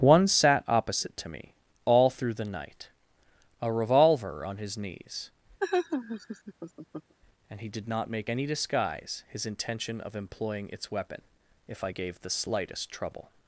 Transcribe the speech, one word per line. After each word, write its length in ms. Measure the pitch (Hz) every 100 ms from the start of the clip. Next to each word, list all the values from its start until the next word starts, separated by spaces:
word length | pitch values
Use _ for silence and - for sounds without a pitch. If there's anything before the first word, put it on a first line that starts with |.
One 260 | 131 165 196
sat 360 | - 147 143 -
opposite 480 | 117 - - - -
to 120 | -
me, 240 | 76 - _ _ _
all 240 | - 120 131
through 240 | - 123
the 100 | 113
night, 460 | 107 90 71 - - _ _ _ _ _ _ _
a 100 | 117
revolver 720 | 113 110 131 160 147 98 78
on 140 | 82 101
his 180 | 104
knees, 540 | 107 101 - - - - _ _ - 381 359 - 285 226 220 - 208 - - 170 - 160 156 _ _ _ _ _
and 100 | 104
he 80 | 110
did 180 | 110 110
not 220 | 110 107
make 220 | 113 104
any 180 | 120 143
disguise 800 | 151 - 131 98 76 - - _
his 200 | 104 110
intention 540 | 104 - 113 - 113
of 140 | -
employing 560 | 107 101 - 110 104 101
its 200 | - -
weapon 300 | 104 95 - _ _ _ _ -
if 160 | -
I 80 | 95
gave 320 | 92 90 87
the 100 | 92
slightest 600 | - - 107 90 - -
trouble. 400 | - 85 - - _